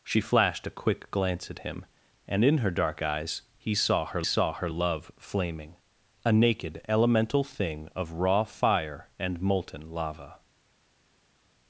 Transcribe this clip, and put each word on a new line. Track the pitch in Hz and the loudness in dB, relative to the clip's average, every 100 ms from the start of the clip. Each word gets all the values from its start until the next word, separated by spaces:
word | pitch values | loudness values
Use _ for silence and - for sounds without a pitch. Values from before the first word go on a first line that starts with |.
She | - 110 | 2 0
flashed | - 117 98 - - | 4 4 4 0 -8
a | - | -2
quick | - 98 - | -2 -2 -2
glance | 101 92 90 - | 0 0 -2 -6
at | 82 | -10
him, | 78 82 - _ _ _ - | -8 -10 -14 _ _ _ -4
and | 98 | 4
in | 123 151 | 4 4
her | 107 | 2
dark | 87 82 78 | 2 0 0
eyes | 78 76 78 - _ _ | -2 -2 -4 -10 _ _
he | 110 | -4
saw | 104 - 92 78 | -2 2 0 0
her | 87 | -4
saw | 82 - 85 | -2 0 0
her | 80 87 | 0 -4
love | 80 87 80 - _ | 0 0 -2 -6 _
flaming, | - 101 85 80 78 85 _ _ _ _ | -4 -2 -2 -6 -12 -18 _ _ _ _
a | 117 | 2
naked | 110 117 113 82 - - | 4 4 2 -6 -10 0
elemental | 110 120 113 110 143 | 2 4 4 2 0
thing | 139 - 87 76 78 85 | -2 -2 -4 -4 -8 -6
of | 82 | -6
raw | 82 92 98 | 0 2 2
fire | 110 - 117 98 78 73 - - | 0 0 2 2 -2 -10 -16 -6
and | 92 85 | -4 -2
molten | 95 95 - 76 80 | 2 0 -2 -12 -8
lava. | 82 80 78 71 - _ _ _ _ _ _ _ _ _ _ _ _ | -4 -4 -6 -14 -18 _ _ _ _ _ _ _ _ _ _ _ _